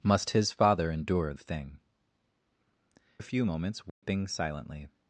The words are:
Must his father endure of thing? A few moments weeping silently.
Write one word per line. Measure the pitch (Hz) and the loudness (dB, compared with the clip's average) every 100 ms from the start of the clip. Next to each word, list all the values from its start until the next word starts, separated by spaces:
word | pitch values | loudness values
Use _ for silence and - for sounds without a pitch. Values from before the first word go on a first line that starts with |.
Must | 101 101 - | 6 4 4
his | 110 104 | 0 0
father | - 104 95 82 | 4 4 4 0
endure | 80 78 92 76 | -2 0 0 0
of | 71 | -6
thing? | - 80 69 67 _ _ _ _ _ _ _ _ _ _ _ _ _ - | -8 -8 -8 -16 _ _ _ _ _ _ _ _ _ _ _ _ _ -20
A | |
few | - 127 | -6 -2
moments | 117 80 90 110 - | 0 0 -4 -6 -16
weeping | _ - 98 98 | _ -4 -2 -2
silently. | - 80 73 58 76 73 _ | -4 -4 -4 -10 -14 -16 _